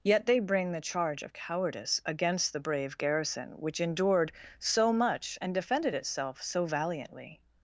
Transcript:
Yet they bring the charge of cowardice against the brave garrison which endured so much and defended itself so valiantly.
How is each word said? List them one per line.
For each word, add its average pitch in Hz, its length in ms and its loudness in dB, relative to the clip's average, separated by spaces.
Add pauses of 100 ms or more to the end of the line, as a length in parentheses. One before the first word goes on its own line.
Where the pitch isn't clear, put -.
Yet 214 220 4
they 247 140 6
bring 185 320 2
the 165 100 -4
charge 165 420 -2
of - 100 -12
cowardice 170 720 -2
against 170 480 0
the 143 80 -4
brave 143 360 -2
garrison 147 640 -2
which 156 200 -4
endured 170 500 2 (280)
so 226 340 2
much 226 480 0
and 185 140 -2
defended 247 400 0
itself 135 500 -4
so 175 220 0
valiantly. 151 760 -4 (220)